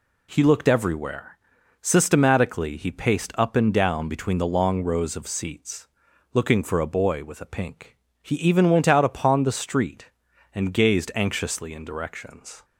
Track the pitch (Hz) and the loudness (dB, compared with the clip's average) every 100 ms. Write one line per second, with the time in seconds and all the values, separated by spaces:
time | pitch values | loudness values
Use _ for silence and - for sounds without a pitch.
0 | _ _ _ - 147 147 - 123 101 78 | _ _ _ 2 4 4 4 2 0 -4
1 | 71 71 - - _ _ _ _ - 180 | -6 -10 -16 -20 _ _ _ _ 0 2
2 | - 151 135 131 123 - 78 73 90 - | 4 4 4 4 2 -2 -6 -6 -8 -4
3 | 117 98 - - 139 127 113 101 95 78 | -2 -2 -4 -4 0 2 2 2 0 0
4 | 80 78 - 90 87 90 92 92 87 85 | -6 -6 -4 -2 0 2 2 0 -2 -2
5 | 82 85 - - 85 - - - - _ | -2 -6 -10 -8 -8 -12 -16 -18 -20 _
6 | _ _ _ 127 - 110 - 90 80 92 | _ _ _ -4 2 2 2 -2 0 0
7 | 95 76 73 76 - - 87 - - _ | 0 -2 -10 -16 -12 -10 -10 -12 -20 _
8 | _ _ - 147 170 180 175 170 156 143 | _ _ -8 -2 2 4 4 4 4 4
9 | 139 - 135 139 135 - - 139 90 - | 2 0 2 2 0 -4 -4 -2 -4 -8
10 | - _ _ _ _ 101 98 92 110 95 | -20 _ _ _ _ -4 -2 2 2 2
11 | - 110 101 - 87 - 80 78 78 78 | -2 -4 -4 -4 -6 -8 -10 -12 -10 -8
12 | 82 - - - - - _ | -10 -12 -18 -20 -20 -20 _